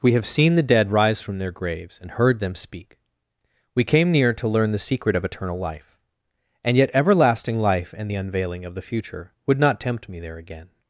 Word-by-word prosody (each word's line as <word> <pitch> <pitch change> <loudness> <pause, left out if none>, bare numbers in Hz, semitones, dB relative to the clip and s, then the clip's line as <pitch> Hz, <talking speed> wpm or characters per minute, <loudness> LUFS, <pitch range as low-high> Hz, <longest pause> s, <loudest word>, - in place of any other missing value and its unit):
We 125 -3 +4
have 120 -3 +1
seen 155 +8 +3
the 165 - +4
dead 110 -6 +3
rise 110 0 +3
from 100 -2 -8
their 95 -1 -5
graves 85 -1 -8
and 90 - -15
heard 125 0 +2
them 95 -3 -5
speak. 90 - -13 0.8
We 125 - +3
came 160 +7 +3
near 130 -7 +4
to 115 +1 -5
learn 110 0 +1
the 105 - -2
secret 130 +4 -2
of - - -2
eternal 90 -2 -6
life. 80 -5 -10 0.7
And 120 +1 +1
yet 135 0 +5
everlasting 135 - +3
life 95 -5 -1
and 105 -1 -8
the 105 - -5
unveiling 95 -2 -5
of 90 0 -12
the 95 - -9
future 95 -3 -9
would 135 -1 +2
not 145 -2 +3
tempt 120 -3 -6
me 90 -3 -13
there 80 -1 -12
again." 80 +1 -17
110 Hz, 215 wpm, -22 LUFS, 90-125 Hz, 0.8 s, yet